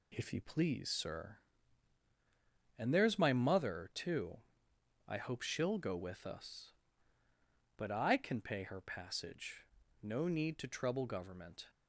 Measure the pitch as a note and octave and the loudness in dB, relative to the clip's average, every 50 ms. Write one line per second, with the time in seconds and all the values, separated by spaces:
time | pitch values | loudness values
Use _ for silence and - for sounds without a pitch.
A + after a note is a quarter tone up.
0 | _ _ - - - - - G2+ - - - D3+ F3 E3+ B2 - - - - - | _ _ -6 -6 -4 -2 -4 -4 -4 -2 2 2 4 4 2 0 -2 -2 -2 -2
1 | - D#2+ D#2+ E2 E2+ G2 G#2+ - _ _ _ _ _ _ _ _ _ _ _ _ | -2 -2 -4 -4 -6 -10 -14 -18 _ _ _ _ _ _ _ _ _ _ _ _
2 | _ _ _ _ _ _ _ _ _ _ _ _ _ _ _ - A2 A#2+ D3 F#3 | _ _ _ _ _ _ _ _ _ _ _ _ _ _ _ -4 0 4 6 6
3 | G#3+ A3+ - - E3+ C#3+ B2+ B2 A#2+ C#3+ F3+ G3 D3 G#2+ E2 F2 E2+ - _ - | 6 6 6 6 6 8 8 6 6 6 6 6 4 2 -2 -4 -8 -8 _ -6
4 | - F3+ E3+ C3+ F#2 E2+ - - - _ _ _ _ _ _ _ _ _ _ _ | -2 0 0 0 0 -2 -6 -12 -18 _ _ _ _ _ _ _ _ _ _ _
5 | _ - G2+ G#2 - - B2 A#2+ - - - - D#3 F#3 A3 G3 - G2 F#2 F2 | _ -4 -4 -4 -2 -4 -4 -4 -2 -4 0 2 2 2 2 0 0 0 -2 0
6 | F2+ F2+ F#2 - - - G2 - - - - - - - _ _ _ _ _ _ | -2 -6 -6 -6 -8 -10 -10 -8 -10 -12 -12 -14 -14 -16 _ _ _ _ _ _
7 | _ _ _ _ _ _ _ _ _ _ _ _ _ _ _ - G#2 G2 G2+ G#2+ | _ _ _ _ _ _ _ _ _ _ _ _ _ _ _ -6 -4 -2 0 0
8 | B2+ F3+ B3+ C4+ - - C#3+ A#2 - - A2 G2 F#2+ - F#2+ F#2+ - - - F#2+ | 4 4 2 2 2 -4 -4 -4 -2 -4 -4 -4 -4 -6 -8 -10 -8 -8 -10 -8
9 | F2+ F2 - - - F2 - - - - - - - _ _ - _ _ _ _ | -8 -6 -8 -6 -6 -8 -10 -10 -10 -12 -12 -12 -18 _ _ -20 _ _ _ _
10 | - G#2 G#2+ C3 E3 F3+ F3 D#3 D#3 D#3+ D#3 - - B2 - - - B2 B2 C3+ | -6 -2 -2 0 0 0 0 0 0 -2 -2 -6 -8 -8 -6 -2 0 0 2 0
11 | C3 A2+ G#2+ F#2 F2+ F#2+ F#2 F2+ E2+ E2+ E2+ - - - _ _ _ | -2 -2 -4 -4 -6 -8 -12 -12 -12 -12 -12 -14 -16 -16 _ _ _